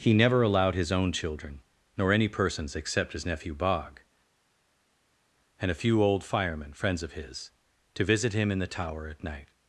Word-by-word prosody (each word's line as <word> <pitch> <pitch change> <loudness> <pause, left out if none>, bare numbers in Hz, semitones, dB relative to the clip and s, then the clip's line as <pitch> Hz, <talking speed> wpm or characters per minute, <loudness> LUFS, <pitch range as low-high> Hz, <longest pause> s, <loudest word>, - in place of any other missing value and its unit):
He 115 -2 +5
never 125 +3 +7
allowed 95 -4 +4
his 90 0 -1
own 95 -1 +2
children, 75 -4 -6 0.4
nor 95 -1 +2
any 105 +2 +5
persons 90 -8 -2
except - - -2
his - - -6
nephew - - -5
Bog, 90 0 -2 1.6
and - - 0
a - - -1
few 115 -2 +3
old 100 -4 +3
firemen, 80 -5 -3
friends 90 +1 -2
of 70 - -10
his, - - -11 0.4
to - - 0
visit 110 +1 +3
him 105 -1 +1
in 95 - -1
the 90 - -2
tower 80 -3 -7
at 75 +4 -14
night. 75 -6 -10
95 Hz, 180 wpm, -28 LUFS, 80-105 Hz, 1.6 s, never